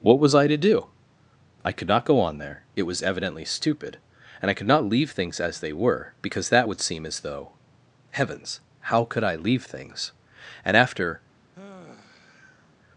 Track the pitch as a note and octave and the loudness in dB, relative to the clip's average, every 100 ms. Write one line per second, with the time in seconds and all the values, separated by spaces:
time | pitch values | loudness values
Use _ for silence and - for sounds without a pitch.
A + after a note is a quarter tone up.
0 | G2+ C3+ D3 C#3+ D3 D3+ F#3+ G3 - _ | 8 6 8 6 4 4 2 2 -2 _
1 | _ _ _ _ _ _ - - E2+ A2 | _ _ _ _ _ _ -8 -6 2 2
2 | - C#3 E2+ D2 C#2+ C#2+ _ - F2 F2 | 4 2 2 -2 -12 -14 _ -4 -4 -2
3 | F2+ F2+ F#2 D#2 D2+ - D#3 D3 C#2+ - | -2 -2 -4 -6 -10 -4 -2 -4 -8 -16
4 | _ _ - - F#2+ G2+ G2 D3+ G#2+ A#2 | _ _ -20 -6 -4 -2 2 2 2 0
5 | D3 - F2 - F2 - D#2+ D2+ A#2+ C2+ | -2 -4 -6 -4 -6 -4 -8 -2 0 -2
6 | - _ G2+ G#2 F2 A#2+ A#2+ F#2 - D#2+ | -6 _ -8 -6 2 2 2 -4 -6 -6
7 | D#2 - D2+ C#2+ - _ _ _ _ _ | -8 -10 -8 -10 -12 _ _ _ _ _
8 | _ - B2+ - - - _ _ - A#2 | _ -4 -4 -4 -12 -14 _ _ 0 0
9 | A#2 A#2 G#2 D#2+ E2+ B2+ - C2 C2+ - | 0 -2 -2 -2 -2 -2 -4 -14 -14 -12
10 | - _ _ - - - - G#2+ B2 - | -12 _ _ -20 -20 -6 2 4 4 0
11 | F2 E2 _ _ _ - G2 F#3+ E2 - | -4 -4 _ _ _ -20 -20 -20 -20 -20
12 | _ _ _ _ - _ _ _ _ | _ _ _ _ -20 _ _ _ _